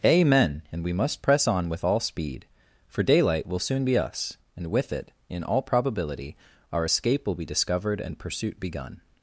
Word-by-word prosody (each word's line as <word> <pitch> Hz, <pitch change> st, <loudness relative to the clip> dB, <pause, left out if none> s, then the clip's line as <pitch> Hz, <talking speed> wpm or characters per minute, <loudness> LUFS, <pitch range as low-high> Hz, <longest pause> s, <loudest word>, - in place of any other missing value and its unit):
"Amen! 135 Hz, -, +5 dB
and 85 Hz, +1 st, -6 dB
we 90 Hz, 0 st, -2 dB
must 105 Hz, -, -1 dB
press 140 Hz, 0 st, +5 dB
on 90 Hz, -6 st, +1 dB
with 85 Hz, 0 st, -6 dB
all -, -, +3 dB
speed; 75 Hz, -5 st, -5 dB, 0.4 s
for -, -, -2 dB
daylight 80 Hz, -1 st, +4 dB
will 90 Hz, 0 st, -4 dB
soon 135 Hz, +6 st, 0 dB
be 130 Hz, -1 st, +4 dB
us, -, -, -4 dB, 0.2 s
and 85 Hz, -1 st, -8 dB
with -, -, 0 dB
it, -, -, -6 dB, 0.2 s
in 90 Hz, -1 st, -6 dB
all 130 Hz, -, +1 dB
probability, 90 Hz, -, -2 dB, 0.4 s
our 85 Hz, -1 st, 0 dB
escape 120 Hz, -, +2 dB
will 100 Hz, -, 0 dB
be 85 Hz, -, -7 dB
discovered 95 Hz, +7 st, 0 dB
and -, -, -7 dB
pursuit -, -, -6 dB
begun." 90 Hz, -3 st, -8 dB
90 Hz, 190 wpm, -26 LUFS, 80-130 Hz, 0.4 s, Amen